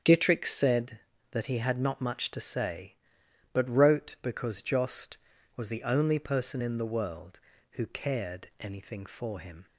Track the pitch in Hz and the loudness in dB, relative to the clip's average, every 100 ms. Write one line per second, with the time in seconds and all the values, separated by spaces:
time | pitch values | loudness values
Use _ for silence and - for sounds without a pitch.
0 | - 165 - 165 - - 135 120 120 113 | 8 6 6 2 0 2 4 2 -2 -14
1 | _ _ _ 120 - 120 123 127 135 139 | _ _ _ -6 -4 -2 -2 0 -2 -2
2 | 123 120 - - - 131 101 85 95 _ | -6 -4 -6 -6 -6 -2 -2 -4 -12 _
3 | _ _ _ _ _ 123 127 120 143 147 | _ _ _ _ _ -2 2 6 8 6
4 | - - 127 - 120 101 - 131 127 - | 0 -8 -6 -4 -6 -6 -2 0 0 -4
5 | - - _ _ _ - 104 113 120 131 | -10 -16 _ _ _ -10 -6 -4 0 2
6 | 156 156 - 139 - 127 120 117 113 113 | 4 2 0 -2 0 -2 -2 -2 0 0
7 | 98 82 85 - _ _ _ - 113 - | -2 -6 -14 -20 _ _ _ -6 -6 -4
8 | 139 127 92 92 - _ 110 98 - 104 | -4 -2 -4 -8 -14 _ -10 -10 -10 -10
9 | 95 - 117 98 78 82 95 | -10 -8 -6 -6 -10 -16 -18